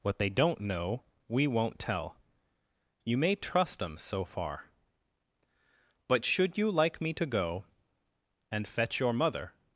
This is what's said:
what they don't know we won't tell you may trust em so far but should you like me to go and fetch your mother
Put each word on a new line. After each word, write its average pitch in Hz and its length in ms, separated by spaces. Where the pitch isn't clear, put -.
what 101 160
they 101 120
don't 131 320
know 98 420
we 131 200
won't 113 320
tell 85 380
you 117 120
may 175 180
trust - 460
em 80 180
so 95 260
far 78 400
but 123 180
should 185 320
you 214 140
like 160 300
me 160 120
to 160 120
go 95 400
and 107 160
fetch - 320
your 123 140
mother 120 400